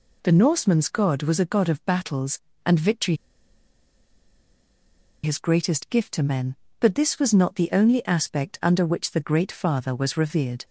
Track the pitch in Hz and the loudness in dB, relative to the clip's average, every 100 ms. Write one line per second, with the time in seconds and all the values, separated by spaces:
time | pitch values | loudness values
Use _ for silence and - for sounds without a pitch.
0 | _ _ - 170 254 339 - 160 151 - | _ _ 2 6 6 2 2 2 0 0
1 | 196 139 151 165 175 208 175 151 - 180 | 0 0 -2 0 0 0 0 -2 -2 -4
2 | - 139 135 - _ _ - 170 170 220 | -2 -6 -4 -8 _ _ 2 2 2 -2
3 | - 160 _ _ _ _ _ _ _ _ | -2 -4 _ _ _ _ _ _ _ _
4 | _ _ _ _ _ _ _ _ _ _ | _ _ _ _ _ _ _ _ _ _
5 | _ _ 156 147 - 170 175 156 - 240 | _ _ -6 -4 0 0 0 -4 -2 -2
6 | - - 143 131 127 131 - _ 226 185 | -2 -4 -2 -2 -4 -8 -18 _ 0 2
7 | 302 - - 202 180 - 170 190 220 247 | -2 0 2 4 2 0 0 2 2 2
8 | - 170 - 147 139 - 175 180 170 170 | 0 -4 -2 -6 -6 -4 0 2 0 -2
9 | - 160 147 156 190 - 175 139 131 127 | -4 -6 -2 -2 -2 -4 -2 -2 -4 -4
10 | 135 - 156 160 131 123 - | -4 -2 -2 -2 -4 -8 -12